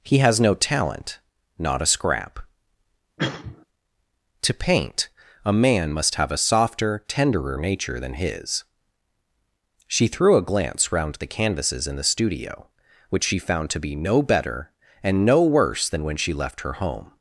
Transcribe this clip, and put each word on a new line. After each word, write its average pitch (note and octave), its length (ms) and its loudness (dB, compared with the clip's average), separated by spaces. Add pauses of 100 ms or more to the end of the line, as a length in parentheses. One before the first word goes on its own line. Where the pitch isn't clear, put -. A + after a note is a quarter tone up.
He - 140 2
has A#2+ 220 4
no G#2+ 160 6
talent, - 640 -4 (380)
not C#2 240 -2
a D#2 40 -2
scrap. - 540 -2 (2000)
To - 100 0
paint, - 560 -2 (360)
a G#2 80 2
man G#2 400 2
must D#2 240 -2
have C#2+ 140 0
a D2 60 -2
softer, A2 680 0
tenderer E2 500 0
nature D2 440 -4
than C2 160 -8
his." - 480 -4 (1200)
She - 200 2
threw F#3+ 280 4
a A#2 60 4
glance F2+ 500 -2
round D#2 240 -2
the - 120 -10
canvases D2 600 -4
in C#2 80 -6
the C#2 80 -6
studio, - 680 -4 (400)
which F#2+ 140 0
she F#2+ 160 -2
found D#2+ 300 -2
to E2+ 100 -4
be D2 160 -6
no F#2+ 260 2
better D2+ 500 0 (320)
and G2 220 4
no C#3+ 180 6
worse C#3+ 440 2
than D#2 160 -4
when D2+ 140 -2
she - 160 -4
left C#2 280 -6
her C2+ 120 -6
home. C#2 480 -6